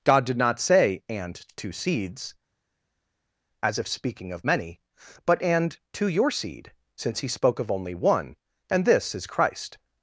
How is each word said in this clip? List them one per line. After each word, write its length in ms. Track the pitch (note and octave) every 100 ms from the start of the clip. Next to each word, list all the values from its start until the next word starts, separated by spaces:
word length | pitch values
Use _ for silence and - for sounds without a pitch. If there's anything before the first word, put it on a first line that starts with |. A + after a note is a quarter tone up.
God 220 | - C3+
did 120 | B2+ A#2+
not 220 | B2 A#2
say 440 | - F#3 A#2+ F#2 -
"and 280 | G#2+ F2 F2 - -
to 140 | G#2
seeds," 640 | - - C#3+ F#2 F#2+ - - _ _ _ _ _ _ _ _ _ _ _ _
as 160 | A2 G#2+
if 100 | G#2+
speaking 460 | - B2+ - F#2
of 100 | F2
many, 380 | B2+ D#3+ E2+ F2 _ _ - - -
but 160 | E3+
"and 360 | F3 E3+ E3 - _
to 160 | - G3+
your 240 | E3 C4+
seed," 400 | - F#2+ B1+ - _ _ -
since 240 | A#2+ A2+
He 80 | B2+
spoke 320 | - B2+ B2
of 100 | A2
only 240 | G2 F2+
one 440 | F2 D#3 C3 C#2 - _ _ _
and 160 | F#3 F#3
this 280 | D3+ -
is 140 | G2 -
Christ.) 520 | - D#3+ - - - _ _